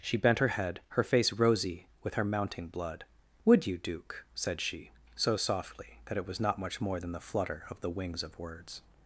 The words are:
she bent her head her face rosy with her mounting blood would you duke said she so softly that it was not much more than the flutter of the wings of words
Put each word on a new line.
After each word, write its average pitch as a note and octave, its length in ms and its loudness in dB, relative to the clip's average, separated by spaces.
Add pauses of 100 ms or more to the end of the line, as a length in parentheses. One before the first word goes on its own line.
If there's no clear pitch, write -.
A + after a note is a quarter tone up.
she - 160 -2
bent A#2 220 6
her C3 100 4
head F#2 320 -2 (100)
her A#2+ 140 2
face A#2+ 280 4
rosy G2+ 560 2 (140)
with - 120 -4
her A2 100 0
mounting G2+ 440 -2
blood E2 360 -6 (400)
would A3 220 8
you F2+ 120 -2
duke - 560 -8
said E2+ 260 -4
she - 320 -8 (240)
so A2 200 2
softly - 720 -4
that G#2 100 -4
it F#2+ 100 -4
was F#2+ 120 -6
not G#2 200 2
much F#2 220 -6
more F#2+ 200 0
than F2 120 -6
the E2+ 80 -6
flutter F2 500 -4
of - 100 -10
the F2+ 100 -4
wings F2 320 -4
of E2 160 -12
words E2+ 440 -12 (220)